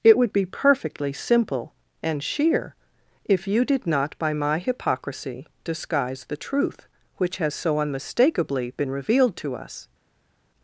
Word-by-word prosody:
It 225 0 +10
would 245 -4 +3
be 200 -1 +3
perfectly 185 - +2
simple 170 - +1 0.3
and 155 -3 -2
sheer 305 - +1 0.5
if 195 -1 +2
you 220 +5 +3
did 270 -4 0
not 150 -3 0
by 155 -2 0
my 150 +1 +1
hypocrisy 135 - -3 0.2
disguise 145 -6 -2
the 150 - -6
truth 280 - -2 0.3
which 185 0 -1
has 155 -4 0
so 155 -2 0
unmistakably 145 - +1
been 135 +1 -3
revealed 220 - +3
to 140 -4 -4
us. - - -11
160 Hz, 140 wpm, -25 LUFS, 140-225 Hz, 0.5 s, It